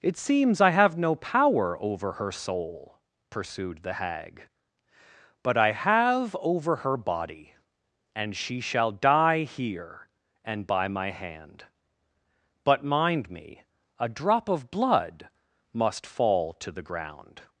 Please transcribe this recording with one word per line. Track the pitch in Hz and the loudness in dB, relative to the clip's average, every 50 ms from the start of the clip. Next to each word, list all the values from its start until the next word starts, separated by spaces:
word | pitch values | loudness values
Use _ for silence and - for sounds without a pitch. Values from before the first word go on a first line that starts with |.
"It | - 180 180 | 0 0 -2
seems | - - - 285 285 277 247 208 - | -2 -2 2 2 4 4 4 6 6
I | 202 185 | 6 6
have | 165 190 208 196 160 | 8 6 6 4 4
no | 170 170 165 160 | 2 0 0 0
power | 156 - - - 247 285 294 226 123 98 87 87 - | 0 -4 0 2 4 4 6 4 4 2 0 -2 -2
over | 98 104 104 87 98 98 - | -2 -2 -2 -2 -4 -6 -4
her | - 104 101 | -4 -4 -4
soul" | - - - - 92 90 85 82 85 76 67 - - _ _ _ _ _ _ _ | -4 -6 -4 -4 -2 -2 -4 -6 -8 -12 -16 -18 -20 _ _ _ _ _ _ _
pursued | - 107 92 - - - 95 90 85 80 90 | -8 -8 -8 -8 -8 -8 -6 -6 -8 -8 -8
the | 90 - | -8 -6
hag; | - 95 90 82 78 80 82 - - - _ _ _ _ _ _ _ _ _ _ _ - - - - - _ _ _ _ | -4 -4 -4 -6 -8 -10 -14 -18 -20 -20 _ _ _ _ _ _ _ _ _ _ _ -20 -20 -20 -20 -20 _ _ _ _
"but | 127 120 | 0 4
I | 117 110 107 104 | 4 4 4 4
have | - - 190 214 226 240 247 254 254 254 220 - - | 2 0 2 4 4 4 2 0 0 -2 -4 -6 -2
over | - 160 175 175 143 165 156 | 0 0 0 0 0 -2 -2
her | - - 135 135 | 0 0 -2 -2
body, | 123 104 101 87 82 85 80 80 78 78 - _ _ _ _ _ _ _ _ _ _ _ _ _ | 0 -2 -2 -2 -2 -4 -6 -10 -16 -20 -20 _ _ _ _ _ _ _ _ _ _ _ _ _
and | 107 107 107 98 | -8 -6 -6 -6
she | - - - 127 123 | -8 -6 -6 -6 -6
shall | 117 - - 123 113 113 | -6 -2 0 2 2 0
die | 104 98 - 139 143 156 160 165 160 160 156 | 0 2 4 6 6 6 6 4 2 2 -2
here, | - - - 127 113 95 85 85 82 - - - _ _ _ _ _ _ _ _ | -6 -6 -6 -4 -4 -4 -6 -10 -14 -16 -20 -20 _ _ _ _ _ _ _ _
and | 113 110 104 98 | -8 -6 -6 -2
by | 98 98 92 95 | -2 0 0 0
my | 98 98 98 95 98 | 0 -2 -2 -4 -4
hand. | 92 - 95 87 80 78 78 76 - - - _ _ _ _ _ _ _ _ _ _ _ _ _ _ _ _ _ _ _ _ | -6 -8 -10 -12 -12 -14 -18 -20 -20 -20 -20 _ _ _ _ _ _ _ _ _ _ _ _ _ _ _ _ _ _ _ _
But | 143 139 135 143 | 2 2 2 2
mind | 143 143 147 165 170 170 151 107 85 | 0 0 2 2 2 0 -2 -4 -6
me, | 87 80 78 78 - - _ _ _ _ _ _ _ _ | -12 -14 -14 -16 -20 -20 _ _ _ _ _ _ _ _
a | 123 117 | -4 -4
drop | 110 - 143 202 220 233 226 214 | -4 -4 0 0 0 0 0 -2
of | 185 151 127 117 | -4 -4 -4 -8
blood | - 190 254 262 208 113 85 85 82 78 - - _ _ _ _ _ _ _ _ | -4 -2 2 2 2 2 2 -2 -12 -18 -20 -20 _ _ _ _ _ _ _ _
must | - 117 113 107 - - - | -2 0 0 0 0 -2 -16
fall | - - - 123 110 98 90 82 80 85 | -12 -2 0 2 4 4 2 0 -4 -8
to | _ - 98 | _ -12 -10
the | 80 90 | -10 -10
ground." | 80 - 87 85 80 76 76 69 - - - - - _ _ _ | -10 -8 -8 -8 -8 -8 -12 -16 -20 -20 -20 -20 -20 _ _ _